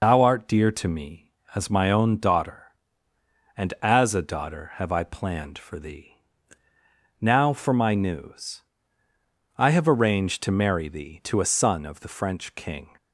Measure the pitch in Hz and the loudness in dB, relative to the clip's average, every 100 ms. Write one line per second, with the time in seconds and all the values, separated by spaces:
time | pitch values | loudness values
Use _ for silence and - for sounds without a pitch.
0 | 110 127 123 127 - 107 110 107 92 80 | 6 6 6 2 0 2 2 0 -4 -4
1 | 73 82 _ _ _ 104 90 98 95 104 | -8 -16 _ _ _ -8 -2 0 2 2
2 | 113 107 104 87 - - - _ _ _ | 2 2 2 2 0 -14 -20 _ _ _
3 | _ _ _ _ _ - 95 - 107 120 | _ _ _ _ _ -6 -6 -2 2 4
4 | 120 98 80 80 73 76 76 - 90 87 | 4 0 -4 -8 -8 -12 -16 -8 -2 -2
5 | 85 - 98 85 71 73 - 82 76 73 | -4 -8 -6 -6 -8 -16 -14 -14 -14 -16
6 | - _ _ _ _ _ _ _ _ _ | -20 _ _ _ _ _ _ _ _ _
7 | _ _ 110 127 147 135 - 127 113 104 | _ _ 2 4 2 0 0 2 2 0
8 | 95 78 - - - - _ _ _ _ | -2 -4 -10 -16 -16 -16 _ _ _ _
9 | _ _ _ _ _ - 131 170 160 123 | _ _ _ _ _ 0 4 4 4 4
10 | 110 101 95 - - 98 104 90 78 78 | 4 2 0 -2 -2 2 2 0 -4 -10
11 | 73 78 - 107 90 - 120 85 73 78 | -14 -14 -2 0 0 2 2 0 -6 -14
12 | - - 98 90 - - - 73 71 _ | -16 -6 -6 -6 -10 -12 -12 -12 -14 _
13 | _ | _